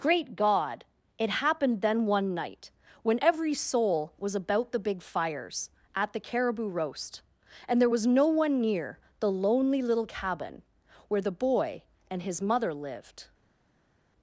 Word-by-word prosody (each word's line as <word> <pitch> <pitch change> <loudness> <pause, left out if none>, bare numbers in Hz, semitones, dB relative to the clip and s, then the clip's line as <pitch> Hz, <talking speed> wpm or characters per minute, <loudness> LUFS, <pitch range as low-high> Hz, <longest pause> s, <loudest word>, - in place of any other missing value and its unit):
Great 315 -4 +2
God, 210 -1 +2 0.4
it 225 0 +1
happened 275 -1 +1
THEN 220 +1 +2
one 200 -2 +1
night 170 - -8 0.3
when 225 +2 +2
every 320 0 +3
soul 195 - +2
was 200 +1 -3
about 205 +5 -1
the 240 - -1
big 200 -4 -4
fires 165 -4 -4 0.2
at 200 +2 -1
the 225 - -5
caribou 235 0 -1
roast, 160 -7 -5 0.4
and 245 0 +3
there 245 -1 +6
was 235 -1 +1
no 260 +4 +6
one 315 -4 +3
near 205 - -1 0.2
the 210 -2 +2
lonely 250 +8 +2
little 230 -2 +1
cabin 190 -3 -6 0.5
where 205 -1 0
the 200 0 -2
boy 255 +8 0 0.3
and 185 -1 -6
his 185 -1 -4
mother 225 -4 +1
lived. 145 -2 -12
220 Hz, 150 wpm, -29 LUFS, 195-250 Hz, 0.5 s, there